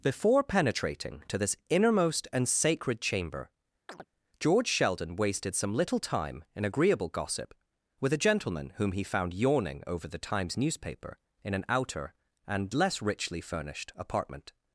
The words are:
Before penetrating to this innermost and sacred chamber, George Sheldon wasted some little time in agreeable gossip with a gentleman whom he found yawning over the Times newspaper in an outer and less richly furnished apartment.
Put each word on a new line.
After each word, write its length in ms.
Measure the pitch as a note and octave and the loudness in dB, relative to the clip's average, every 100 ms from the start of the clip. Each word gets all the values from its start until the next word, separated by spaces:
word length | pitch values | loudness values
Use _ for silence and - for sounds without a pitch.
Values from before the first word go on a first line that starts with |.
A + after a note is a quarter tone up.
Before 400 | C#3 - G#3 C4+ | 0 2 4 4
penetrating 800 | C4+ G3 C#3 - D#2+ D2 - - - | 4 2 2 2 -2 -4 -8 -10 -6
to 100 | G2+ | -2
this 180 | G2 - _ | 0 -2 _
innermost 580 | E3+ A3+ G#3+ E3+ - - | 4 6 6 4 2 -2
and 160 | B2+ B2+ | 0 2
sacred 520 | - D#3 E3 - A#2 | 4 2 2 0 -2
chamber, 500 | - G2+ E2 C#2 B1+ _ _ _ - F3 - _ _ _ | 0 0 -2 -6 -10 _ _ _ -18 -16 -18 _ _ _
George 300 | D3+ G3+ B3 | 4 4 2
Sheldon 480 | - A2+ F2+ E2 F2 | 2 2 0 -4 0
wasted 400 | G#2 G2 G2 - | 0 0 -2 -2
some 180 | G#2 | -2
little 260 | A2+ F3+ B3 | 0 0 -2
time 440 | - A2+ D2+ B1+ - | 0 -2 -2 -8 -12
in 120 | - G#2 | -4 -2
agreeable 420 | B2+ F#3 D#3+ E2+ | 2 2 2 0
gossip 460 | - D2+ - - - _ _ _ _ | -4 -4 -6 -8 -16 _ _ _ _
with 100 | C3+ | 0
a 60 | D3 | 2
gentleman 560 | G#3+ G#3+ - F#2 C#2 - | 2 2 0 -4 -6 -2
whom 160 | G2+ | 0
he 100 | F#2 | 0
found 300 | F#2+ G2+ F2+ | -2 -2 -2
yawning 500 | F2+ B2+ D3 F2+ C#2 - | 2 2 2 0 -6 -6
over 220 | F2 D#2+ | -6 -6
the 100 | E2 | -10
Times 400 | - G#2 F2 - | -4 -2 -2 0
newspaper 600 | D3 - - - - - _ _ | -2 -2 -8 -10 -14 -16 _ _
in 120 | G#2 | -4
an 100 | G2 - | -4 0
outer 420 | B2+ B2+ - C#2 _ _ _ - | -2 0 -6 -8 _ _ _ -4
and 280 | G2+ G2 | -4 0
less 260 | C3+ F#3+ - | 2 0 0
richly 400 | G#2 - - E2+ | -2 -2 -4 -6
furnished 540 | - E2+ D2 C#2+ - - | -6 -6 -6 -10 -12 -10
apartment. 560 | F#2 G#2+ - C#2 - _ _ | -4 -4 -4 -12 -14 _ _